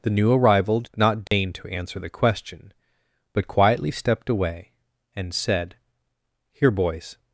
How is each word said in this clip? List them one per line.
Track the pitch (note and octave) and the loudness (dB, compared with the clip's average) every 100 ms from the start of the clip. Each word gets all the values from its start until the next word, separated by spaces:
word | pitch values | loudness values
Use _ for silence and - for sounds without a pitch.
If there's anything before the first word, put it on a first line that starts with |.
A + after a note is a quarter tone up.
The | A2+ | 0
new | G#2 G#2+ | 2 2
arrival | B2+ B2 G2+ F#2+ A2+ | 4 4 4 2 -2
did | A#2+ - | -4 0
not | A2 A2 | 0 0
deign | G2 G2+ F#2+ | -2 -2 -2
to | - - | -8 -10
answer | F2+ F2+ F#2+ | -10 -8 -10
the | F2 | -12
question, | - A#2+ G#2 - E2 G2+ _ _ _ _ _ _ | 0 0 0 -10 -20 -20 _ _ _ _ _ _
but | - - | -6 -2
quietly | - G2+ A#2+ D3+ | 4 4 4 -4
stepped | - - A2+ - | -4 -2 -2 -2
away, | A2 F2 E2+ - _ _ _ _ | -2 -2 -4 -18 _ _ _ _
and | - F2+ | -10 -8
said: | - - F#2 F2+ - _ _ _ _ _ _ _ | -6 -2 -2 -4 -14 _ _ _ _ _ _ _
"Here, | _ C#3 | _ 2
boys." | G2 F2 D#2 - - _ | 2 -2 -4 -14 -20 _